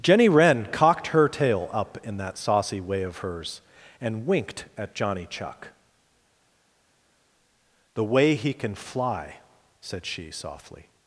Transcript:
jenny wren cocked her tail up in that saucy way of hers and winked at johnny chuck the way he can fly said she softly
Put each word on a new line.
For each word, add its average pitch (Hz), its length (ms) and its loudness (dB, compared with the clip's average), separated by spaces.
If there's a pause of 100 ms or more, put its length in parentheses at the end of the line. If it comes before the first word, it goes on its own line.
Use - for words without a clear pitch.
jenny 220 280 6
wren 151 420 6
cocked 165 360 4
her 147 200 4
tail 113 480 0
up 104 300 -4
in 107 140 -10
that 95 200 -8
saucy 104 440 0
way 95 220 -2
of 90 160 -8
hers 85 420 -10 (380)
and 113 280 -6
winked 160 380 -2 (120)
at 101 160 -10
johnny 98 320 -4
chuck - 440 -14 (2250)
the 113 100 -2
way 135 320 4
he 131 160 -4
can 107 240 -6
fly 107 600 -6 (420)
said - 260 -12
she 80 260 -12
softly - 560 -16 (180)